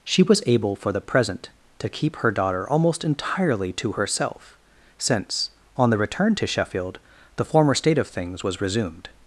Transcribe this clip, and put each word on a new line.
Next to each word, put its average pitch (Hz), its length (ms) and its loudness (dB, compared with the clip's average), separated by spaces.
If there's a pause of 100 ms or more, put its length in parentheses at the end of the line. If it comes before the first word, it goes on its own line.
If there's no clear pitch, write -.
She - 200 4
was 196 220 4
able 110 300 2
for - 160 -4
the 95 100 -2
present - 480 0 (300)
to 107 100 -4
keep - 280 -4
her 113 140 2
daughter 95 360 -2
almost 160 360 2
entirely 139 720 -2
to 104 200 -4
herself, - 640 -4 (400)
since, - 540 -2 (240)
on 123 140 4
the 113 80 2
return 190 380 0
to 110 120 -2
Sheffield, 92 520 -4 (360)
the 120 100 -2
former 151 300 4
state 156 220 0
of 117 100 -2
things 92 380 -8
was 92 180 -4
resumed. 95 500 -4 (160)